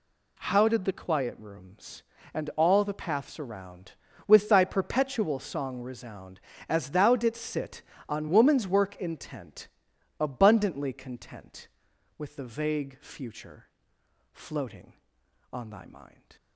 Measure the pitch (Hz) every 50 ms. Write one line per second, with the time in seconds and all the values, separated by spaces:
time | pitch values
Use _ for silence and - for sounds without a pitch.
0 | _ _ _ _ _ _ _ _ - - 190 202 214 226 220 220 185 196 185 -
1 | - - 160 143 131 120 104 - 110 104 101 92 92 92 98 _ - - - -
2 | _ _ _ _ - - - 160 151 147 - - 160 175 190 202 202 202 196 -
3 | - 180 156 139 135 - - - 147 120 110 95 92 92 90 90 92 - - _
4 | _ _ _ - - - 208 208 208 - 220 190 185 - - 196 185 - - 254
5 | 269 269 - - 202 160 143 135 - - - 160 139 131 127 123 120 127 127 113
6 | 131 117 107 98 95 92 92 - _ - - - - - 156 165 127 143 143 180
7 | 196 226 247 208 226 233 226 - - - - 156 110 - - - _ _ - -
8 | - - 147 156 151 156 165 208 240 285 302 262 202 185 180 202 202 196 - -
9 | 190 165 165 151 - - - 107 87 87 _ - - - _ _ _ _ _ _
10 | _ _ _ _ 156 147 131 - 196 202 226 220 208 196 - 139 143 135 127 -
11 | - 131 123 120 - - - 92 - - - - - _ _ _ _ _ _ _
12 | _ _ _ - 151 139 - - 131 120 110 147 151 151 151 151 139 139 131 _
13 | - - - - 135 117 104 - - 90 76 110 - _ _ _ _ _ _ _
14 | _ _ _ _ _ _ _ - - - 156 151 139 120 - 92 - - _ _
15 | _ _ _ _ _ _ _ _ _ _ - 123 117 110 107 95 - - - 69
16 | 64 50 - _ _ _ - _ _ _ _